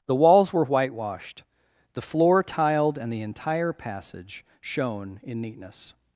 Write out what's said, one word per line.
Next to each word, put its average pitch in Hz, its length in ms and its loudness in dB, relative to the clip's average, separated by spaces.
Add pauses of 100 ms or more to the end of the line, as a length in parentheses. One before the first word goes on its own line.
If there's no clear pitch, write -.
The 131 80 2
walls 175 360 6
were 165 140 2
whitewashed, 120 760 -4 (500)
the 120 80 -8
floor 175 420 4
tiled 151 540 0
and 117 160 -6
the 110 80 -4
entire 160 520 -4
passage 98 720 -14 (140)
shone 104 640 -6
in 117 180 -8
neatness. 110 520 -12 (220)